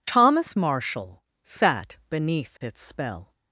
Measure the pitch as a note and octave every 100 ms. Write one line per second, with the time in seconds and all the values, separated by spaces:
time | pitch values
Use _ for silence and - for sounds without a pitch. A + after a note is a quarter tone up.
0 | - B3 B3 D#4 E4 G#3 E3 C3 - A#2+
1 | F#2 F#2 _ _ - - G3 A#2+ - -
2 | _ D#3 D#3 E3 C3 _ A#2+ - - -
3 | C3 F2+ G2 _ _